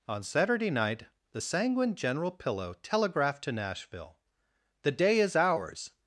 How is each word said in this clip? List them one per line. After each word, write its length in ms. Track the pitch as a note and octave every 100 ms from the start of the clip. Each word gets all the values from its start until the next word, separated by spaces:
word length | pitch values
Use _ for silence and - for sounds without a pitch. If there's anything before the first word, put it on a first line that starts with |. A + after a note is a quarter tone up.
| -
On 160 | G#2
Saturday 480 | G2 C#3 G3 A#3+ G#3+
night, 340 | B2+ G#2+ A2+ - _ _
the 100 | -
sanguine 560 | - E3+ B3 B3+ B3+ G3
General 340 | B2+ C#3 F3
Pillow 440 | - - G2 F2+ -
telegraphed 600 | - G#3+ G#3 E3 C#3+ C#3
to 80 | -
Nashville: 680 | A2+ G2 F#2 - F2+ D2+ _ _ _ _ _ _ _
"The 80 | D3
day 260 | B2 F#3 A3+
is 160 | G3+
ours. 560 | D#3+ F3+ D#3+ D#2+ - - _